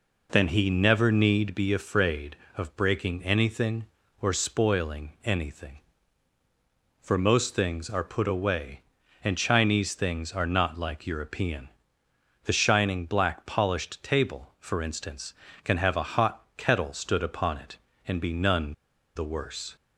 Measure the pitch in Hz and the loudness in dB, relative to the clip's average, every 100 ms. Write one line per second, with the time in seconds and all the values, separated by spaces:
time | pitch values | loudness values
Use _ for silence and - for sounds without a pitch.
0 | _ _ _ 104 95 104 98 92 104 110 | _ _ _ 2 4 2 2 4 4 6
1 | 117 110 107 101 101 90 98 98 - 104 | 4 4 4 4 0 -2 -2 -2 0 2
2 | 90 76 73 - - - 87 - 98 98 | 2 -2 -8 -16 -12 -8 -8 -2 0 2
3 | 95 87 90 104 113 110 113 113 110 _ | -2 -4 0 2 2 0 -4 -4 -10 _
4 | _ _ 101 90 - - 110 95 80 73 | _ _ -2 -2 -4 2 2 2 0 -8
5 | 73 - 117 95 76 - 73 71 _ _ | -12 -8 -2 -2 -2 -10 -18 -18 _ _
6 | _ _ _ _ _ _ _ _ _ _ | _ _ _ _ _ _ _ _ _ _
7 | - 95 95 120 - - 90 82 80 98 | 0 2 6 4 2 0 0 -2 -4 -6
8 | 85 - 101 90 101 87 69 69 _ _ | -4 -2 -2 0 0 -2 -4 -16 _ _
9 | _ _ 107 90 - 117 107 104 95 - | _ _ -4 -2 2 4 4 2 0 -2
10 | 92 82 78 95 85 92 85 82 80 76 | -4 -2 -6 -4 0 2 0 -2 -8 -6
11 | - 78 76 - 92 73 65 _ _ _ | -8 -8 -8 -4 -4 -4 -12 _ _ _
12 | _ _ _ _ - - - 104 101 92 | _ _ _ _ -4 0 4 4 2 -2
13 | 85 101 90 85 - - 101 90 - - | -2 0 0 -2 -6 0 0 0 -6 -14
14 | - 139 110 67 - _ - 90 80 78 | -2 0 0 -4 -16 _ -6 -4 -4 -6
15 | - 71 - - - - - 90 95 85 | -10 -12 -16 -18 -20 -10 -2 2 2 0
16 | 76 - 110 - _ - - 113 73 - | -2 0 0 -2 _ -4 0 0 0 -8
17 | - 92 85 - 87 73 - - _ _ | -2 -2 -2 -2 -4 -4 -12 -20 _ _
18 | - 90 85 85 98 90 76 73 _ _ | -6 -4 -2 0 2 2 -2 -10 _ _
19 | _ - 78 80 67 - - - _ | _ -8 -6 -6 -8 -12 -14 -16 _